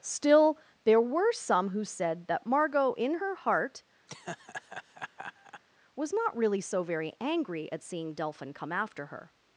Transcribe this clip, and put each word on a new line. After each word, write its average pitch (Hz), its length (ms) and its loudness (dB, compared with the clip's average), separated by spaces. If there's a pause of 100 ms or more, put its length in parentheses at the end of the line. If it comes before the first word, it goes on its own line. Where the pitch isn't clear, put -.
Still, 302 560 6 (260)
there 220 180 8
were 320 300 2
some 196 380 0
who 202 160 -2
said 175 420 -4
that - 180 -2
Margot, 277 480 2
in 294 260 -2
her 392 180 -4
heart, - 480 -2 (2250)
was 302 160 -6
not 453 240 -2
really 208 240 0
so 180 220 -2
very 160 380 -4
angry 247 520 -4
at 160 100 -8
seeing 160 320 -8
Delphin 151 380 -6
come 151 200 -8
after 185 340 -6
her. - 260 -16 (240)